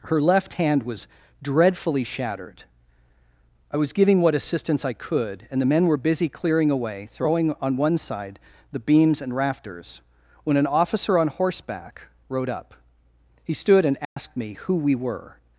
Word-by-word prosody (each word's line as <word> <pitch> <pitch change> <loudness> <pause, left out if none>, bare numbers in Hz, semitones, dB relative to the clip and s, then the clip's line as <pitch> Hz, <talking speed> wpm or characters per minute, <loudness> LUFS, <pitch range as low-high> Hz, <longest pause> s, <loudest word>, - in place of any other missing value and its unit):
Her 160 -2 +1
left 190 +5 +3
hand 150 -6 +1
was 115 -4 -8 0.4
dreadfully 160 -1 +2
shattered. 115 - -7 1.1
I 145 - -3
was 150 -1 0
giving 200 -2 +5
what 165 -3 +4
assistance 155 -1 -1
I 130 -3 -2
could, 105 -1 -4
and 135 0 -1
the - - +1
men 160 +6 +4
were 155 -3 +3
busy 160 +4 0
clearing 160 +1 +1
away, 110 -7 -4
throwing 160 -1 0
on 135 -1 0
one 155 +5 +2
side 100 -8 -9 0.3
the - - -6
beams 150 +3 +4
and 125 -2 -6
rafters, 120 -10 -5 0.4
when 150 -2 +2
an 140 +1 +4
officer 185 +3 +2
on 165 -1 +3
horseback 185 +4 -5 0.3
rode 130 -1 -3
up. - - -9 0.7
He 160 - -3
stood 195 0 +5
and 140 -1 +1
asked 145 0 -10
me 110 -4 -6
who 185 - -2
we 145 -4 +2
were. 125 -2 -7
150 Hz, 165 wpm, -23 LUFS, 130-165 Hz, 1.1 s, giving